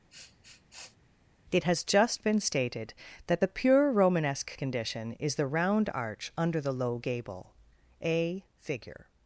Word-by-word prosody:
It 180 Hz, -1 st, +2 dB
has 170 Hz, -1 st, +2 dB
just 210 Hz, +4 st, +4 dB
been 215 Hz, 0 st, +2 dB
stated 120 Hz, -, -1 dB, 0.3 s
that 175 Hz, 0 st, +1 dB
the 195 Hz, -, +3 dB
pure 265 Hz, +8 st, +4 dB
Romanesque 170 Hz, -, +2 dB
condition 115 Hz, -4 st, -5 dB
is 150 Hz, +1 st, -3 dB
the 150 Hz, -3 st, 0 dB
round 190 Hz, +8 st, +1 dB
arch 110 Hz, -4 st, -6 dB
under 165 Hz, -1 st, 0 dB
the 140 Hz, -2 st, -2 dB
low 125 Hz, -2 st, -3 dB
gable, 120 Hz, -7 st, -7 dB, 0.5 s
a, 165 Hz, +3 st, -1 dB
Figure. -, -, -9 dB
160 Hz, 130 wpm, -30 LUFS, 125-190 Hz, 0.5 s, just